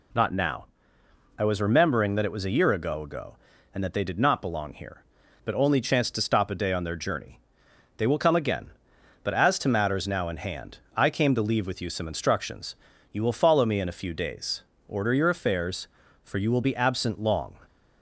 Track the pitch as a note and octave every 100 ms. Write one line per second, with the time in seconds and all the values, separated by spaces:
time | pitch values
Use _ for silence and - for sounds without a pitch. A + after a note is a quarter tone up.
0 | _ A#2 G#2+ F#2+ E2+ A#1+ - _ _ _
1 | _ _ _ - G#2+ G2+ G2+ C3 E3+ A#2+
2 | G2+ G2+ G#2 G2+ F#2+ A#2+ F3 F#2+ E2 D#2
3 | D2+ C#2+ - - _ _ _ G2 F#2 G#2
4 | F#2 F2+ C#3+ B2 F#2 D#2+ D2 - - -
5 | _ _ _ _ - A2 C#3+ C#3 - B2+
6 | A#2 - - A2 G2+ F#2+ G2 F#2 E2+ E2+
7 | G2+ D2+ - - _ _ _ _ _ -
8 | A2 D3 E3+ E3 C3+ D2 - - _ _
9 | - _ - G2 D#3+ F3+ C#3 A#2 G2+ G2
10 | G2 F#2+ E2+ E2 G2 D2 G1+ - _ -
11 | C#3+ - D3 A#2+ G#2+ A2 F#2+ F2+ F2 -
12 | D#2+ D2+ - G#2+ - G#1 - - - _
13 | _ G#2 A2+ A2+ E3 D3+ A2+ G2+ F2+ -
14 | F#2 D#2+ D#2+ - - - _ _ - G2+
15 | G#2+ C3 E3 E3+ A#2+ F#2 F2 - - _
16 | _ _ - G2+ G#2+ B2 C3 B2+ B2+ B2
17 | A#2+ F2+ G#2+ F#2 G#1+ G1+ - _ _ _